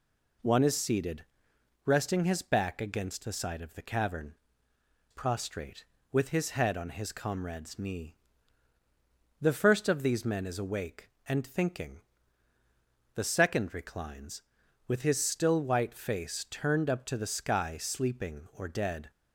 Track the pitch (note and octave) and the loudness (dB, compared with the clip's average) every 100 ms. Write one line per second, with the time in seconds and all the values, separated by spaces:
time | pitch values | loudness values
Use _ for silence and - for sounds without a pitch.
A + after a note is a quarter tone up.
0 | _ _ _ _ A#2 A#2+ C#3+ - - G#2+ | _ _ _ _ 2 6 6 2 0 0
1 | F2 D#2+ - _ _ _ _ _ - C#3+ | 0 -6 -12 _ _ _ _ _ 2 4
2 | - F#3 F3 F3+ - A2+ F#2 - A2 G#2 | 4 2 2 0 2 2 2 -4 -4 -2
3 | F#2 - - - F2+ E2 E2 - - A2+ | -4 -6 -8 -6 -4 -6 -8 -12 -4 0
4 | G#2+ E2+ D2 - _ _ _ _ _ _ | 0 -2 -8 -16 _ _ _ _ _ _
5 | _ - B2+ A#2 - - C#2 - - _ | _ -6 -2 -2 -4 -8 -10 -14 -20 _
6 | _ C3 C3 D#3+ D#3+ - A2+ F2 E2+ F2 | _ 0 2 -2 -2 2 2 2 -6 -6
7 | G#2 - A2 F#2+ F2+ E2 D#2 - G2 F#2 | -8 -6 -4 -4 -4 -8 -10 -6 -6 -6
8 | D#2+ _ _ _ _ _ _ _ _ _ | -8 _ _ _ _ _ _ _ _ _
9 | _ _ _ _ D3+ C#3 G#3 G#3 - D#3 | _ _ _ _ 2 6 6 6 4 2
10 | C3+ A#2+ A#2 G2+ F#2 F2+ G2 G2+ E2+ - | 2 2 0 -2 -2 -4 -2 -2 -4 -10
11 | - _ - C#3 C3 - F3+ F3+ D2+ C#2+ | -20 _ -2 -2 0 0 0 -2 -10 -12
12 | _ _ _ _ _ _ _ _ _ _ | _ _ _ _ _ _ _ _ _ _
13 | _ - G#2+ - F3 D3+ G2 F2+ - F#2 | _ -6 -2 4 4 4 -2 -6 -8 -8
14 | D2+ C#2+ C#2+ - _ _ _ _ - B2 | -8 -10 -14 -16 _ _ _ _ -4 0
15 | D3+ C3+ - - D#3+ E3 C3+ B2 A#2 - | 2 2 0 2 2 4 4 2 2 -4
16 | - G2 E2 - - - D3 D3+ D3 B2+ | -4 -2 -4 -8 -10 -4 2 4 4 0
17 | - A#2+ G#2+ - - G#2 E2 D#2+ - - | -2 -4 -4 -4 0 0 0 -6 -6 0
18 | B2+ B2 F2+ D2 E2+ - F2+ G#2+ G2 D#2+ | -2 0 -6 -8 -14 -10 -6 -2 -2 -4
19 | D2+ _ _ | -10 _ _